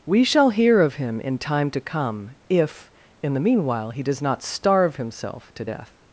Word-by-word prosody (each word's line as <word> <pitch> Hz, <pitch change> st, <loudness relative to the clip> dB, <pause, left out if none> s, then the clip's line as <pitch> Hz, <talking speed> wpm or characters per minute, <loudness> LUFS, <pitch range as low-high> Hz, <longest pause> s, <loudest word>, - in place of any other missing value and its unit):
"We 205 Hz, +9 st, +5 dB
shall 280 Hz, +1 st, +5 dB
hear 230 Hz, -2 st, +5 dB
of 150 Hz, -6 st, +2 dB
him 115 Hz, -6 st, -5 dB
in 130 Hz, -1 st, -4 dB
time 145 Hz, +1 st, -1 dB
to 135 Hz, -, -4 dB
come, 120 Hz, -6 st, -6 dB
if, 165 Hz, -4 st, 0 dB, 0.3 s
in 145 Hz, -3 st, -2 dB
the -, -, -1 dB
meanwhile, 130 Hz, -, 0 dB
he 135 Hz, +4 st, -8 dB
does 140 Hz, 0 st, -3 dB
not 135 Hz, -3 st, -2 dB
starve 185 Hz, -6 st, +1 dB
himself 120 Hz, -5 st, -10 dB
to -, -, -10 dB
death. -, -, -10 dB
145 Hz, 195 wpm, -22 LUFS, 130-190 Hz, 0.3 s, We